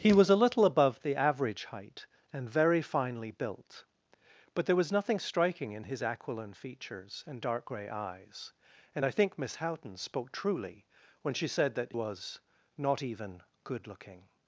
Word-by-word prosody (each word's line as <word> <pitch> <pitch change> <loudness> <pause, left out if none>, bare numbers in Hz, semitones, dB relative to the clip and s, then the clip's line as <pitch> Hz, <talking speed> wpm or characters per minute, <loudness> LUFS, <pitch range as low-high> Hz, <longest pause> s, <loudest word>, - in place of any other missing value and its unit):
He 215 -1 +9
was 200 -1 +9
a - - +11
little 240 0 +6
above 140 - +5
the 140 -2 0
average 135 -7 +1
height - - -13 0.3
and 130 -4 -7
very 165 +6 +5
finely 125 -6 -2
built; - - -8 0.7
but - - 0
there 180 - +5
was 180 -1 +2
nothing 205 +1 +2
striking 170 - 0
in 105 +1 -10
his 135 +3 -7
aquiline 110 -3 -5
features 100 -4 -11
and 140 -5 -10
dark 120 +1 -3
grey 105 -1 -8
eyes, 100 -1 -9 0.4
and - - +1
I 135 - +3
think 200 -4 +2
Miss 135 -5 -5
Houghton 160 - -6
spoke 125 +7 -6
truly 200 -2 -4 0.4
when - - -2
she - - -1
said - - +1
that 120 -1 -4
was 105 -5 -6 0.4
'Not 140 -1 +1
even 110 -8 -8 0.2
good - - -7
looking.' 90 -2 -16
135 Hz, 170 wpm, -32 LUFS, 110-165 Hz, 0.7 s, a